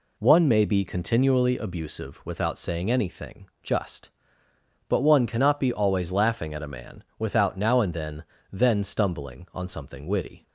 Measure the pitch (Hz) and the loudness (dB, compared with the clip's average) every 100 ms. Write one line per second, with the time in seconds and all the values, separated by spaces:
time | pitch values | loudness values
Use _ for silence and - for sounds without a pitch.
0 | _ _ 110 165 160 110 101 98 95 92 | _ _ 4 6 6 4 4 2 0 -4
1 | 87 117 135 131 123 127 92 82 78 - | 0 2 4 2 2 0 -4 -4 -6 -8
2 | 69 - - 85 85 71 - 85 95 127 | -10 -10 -10 -4 -2 -2 -4 -2 0 0
3 | 92 - 67 - 95 _ - 117 - - | -2 -6 -14 -14 -20 _ -2 -2 -2 -14
4 | - _ _ _ _ _ _ _ _ 110 | -16 _ _ _ _ _ _ _ _ 2
5 | 147 147 117 117 139 143 131 110 101 95 | 6 4 4 2 2 2 -2 2 2 2
6 | 87 92 110 113 78 76 73 64 55 - | 0 2 0 0 -6 -6 -8 -10 -12 -18
7 | _ _ 110 117 101 95 107 123 98 80 | _ _ -2 0 0 0 0 2 2 -2
8 | 78 76 - _ _ 95 123 104 101 - | -6 -8 -12 _ _ 0 2 2 -2 0
9 | 98 78 69 64 87 - 90 - 67 65 | 0 -2 -8 -12 -12 -8 -6 -6 -8 -10
10 | 73 98 71 - _ | -4 -2 -4 -14 _